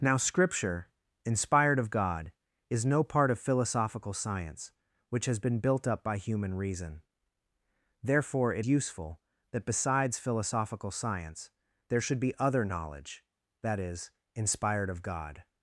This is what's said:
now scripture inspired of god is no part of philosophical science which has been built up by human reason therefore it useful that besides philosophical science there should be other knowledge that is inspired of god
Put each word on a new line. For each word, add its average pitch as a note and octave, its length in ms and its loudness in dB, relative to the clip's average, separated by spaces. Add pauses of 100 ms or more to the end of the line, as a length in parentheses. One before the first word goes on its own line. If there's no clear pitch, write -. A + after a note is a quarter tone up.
now C3+ 140 6
scripture A2 720 2 (360)
inspired C#3+ 520 4
of A2+ 140 0
god F2+ 400 0 (400)
is A#2 160 0
no C#3+ 160 4
part C#3+ 260 4
of A#2+ 80 2
philosophical A#2 760 0
science F2+ 580 -6 (380)
which A#2+ 180 -2
has B2 100 0
been A#2+ 220 0
built C3 280 2
up A2 160 0
by G#2+ 140 -2
human G2+ 380 -2
reason F2+ 480 -4 (960)
therefore C3+ 500 2
it G#2 140 -2
useful F#2 540 0 (320)
that A2+ 140 -4
besides C3+ 520 0
philosophical A2 720 -2
science F2+ 640 -6 (380)
there A#2+ 100 4
should A#2+ 220 0
be C3 180 0
other C3 240 2
knowledge D#2+ 640 -6 (360)
that A2 160 0
is F2 340 -6 (260)
inspired G#2 520 0
of F2 120 -6
god D#2+ 420 -8 (180)